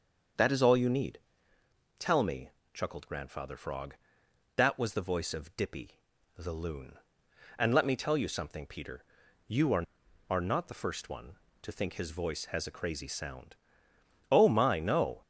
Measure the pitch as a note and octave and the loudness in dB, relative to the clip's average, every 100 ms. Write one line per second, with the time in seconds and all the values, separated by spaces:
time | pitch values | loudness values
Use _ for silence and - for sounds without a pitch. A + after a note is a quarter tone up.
0 | _ _ _ - A#2+ C3+ B2 B2+ B2 C3 | _ _ _ 0 2 6 6 6 4 0
1 | F2+ - _ _ _ _ _ _ _ _ | -2 -8 _ _ _ _ _ _ _ _
2 | - D#3+ G2 C2 C2 _ _ - F2+ E2 | 2 4 4 -2 -10 _ _ -6 -6 -6
3 | - D2 C#2 - C#2 C2+ - C#2 C#2 - | -8 -8 -8 -10 -10 -8 -6 -6 -8 -14
4 | _ _ _ _ _ - B2+ - A2+ - | _ _ _ _ _ 2 2 2 -2 -2
5 | F#2+ F2 D#2+ D#2+ D2+ - - C#2+ A1+ _ | -2 -2 -2 -8 -10 -4 -4 -4 -12 _
6 | _ _ _ - E2+ E2 E2 C#2+ B1+ - | _ _ _ -10 -6 -4 -4 -6 -10 -20
7 | _ _ _ _ - - A#2 C3+ C3+ C3 | _ _ _ _ -20 -2 2 4 2 -2
8 | - D#3 G2 - D#2+ D#2+ C#2+ - D2 C2 | 0 0 0 -4 -6 -8 -10 -10 -10 -12
9 | _ _ - _ _ A2+ D3+ F#2+ - _ | _ _ -20 _ _ 0 2 2 0 _
10 | _ - _ F#2 F2+ C#3+ - - F#2 - | _ -20 _ -2 0 -2 -4 -6 -6 -6
11 | - B1+ A#1 - _ _ - - F#2 - | -10 -12 -12 -20 _ _ -14 -4 -4 -4
12 | E2 D#2+ E2+ D#2 - E2+ - - F2 D#2 | -6 -4 -4 -4 -6 -6 -6 -6 -6 -6
13 | C2+ - D2 C2 - - _ _ _ _ | -8 -8 -10 -10 -16 -20 _ _ _ _
14 | _ _ _ C#3 G#3+ A2 B2+ E2+ F2 D#3+ | _ _ _ 8 8 6 4 2 2 0
15 | D#2 - | 0 -4